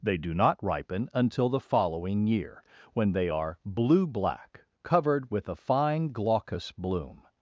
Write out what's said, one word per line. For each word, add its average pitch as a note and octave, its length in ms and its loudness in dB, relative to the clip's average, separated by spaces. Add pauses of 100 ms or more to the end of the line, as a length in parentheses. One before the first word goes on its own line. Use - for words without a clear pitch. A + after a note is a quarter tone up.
They G2 140 2
do E2 160 -4
not G#2+ 300 2
ripen F2+ 500 -4
until B2 360 2
the C3 100 0
following G2 680 0
year, G2+ 360 -2 (300)
when G#2+ 180 2
they F2+ 180 2
are D#2 380 -4
blue A#2+ 400 2
black, F#2+ 580 -4 (180)
covered C#3+ 480 0
with G#2 180 -2
a F2+ 80 -6
fine D3+ 560 0
glaucous G#2+ 600 -2
bloom. E2 500 -6 (200)